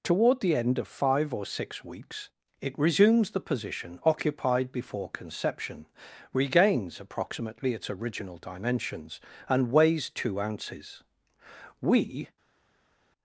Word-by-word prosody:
Toward 230 Hz, +9 st, +5 dB
the 180 Hz, -8 st, +2 dB
end 125 Hz, +1 st, +1 dB
of -, -, -4 dB
five 140 Hz, +1 st, +1 dB
or 100 Hz, -, -4 dB
six -, -, -6 dB
weeks -, -, -11 dB, 0.3 s
it 135 Hz, -1 st, -6 dB
resumes 200 Hz, +8 st, +6 dB
the 190 Hz, -, -1 dB
position 100 Hz, -, -5 dB
occupied 130 Hz, -5 st, +1 dB
before 120 Hz, -7 st, -6 dB
conception, 75 Hz, -, -5 dB, 0.5 s
regains 135 Hz, -, +4 dB
approximately 115 Hz, +3 st, -4 dB
its 110 Hz, -, -7 dB
original 105 Hz, -4 st, -6 dB
dimensions, 90 Hz, -3 st, -5 dB, 0.3 s
and 130 Hz, -2 st, +2 dB
weighs 155 Hz, 0 st, +5 dB
two 100 Hz, -5 st, -3 dB
ounces. 105 Hz, 0 st, -7 dB, 0.8 s
We -, -, +1 dB
130 Hz, 115 wpm, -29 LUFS, 105-155 Hz, 0.8 s, resumes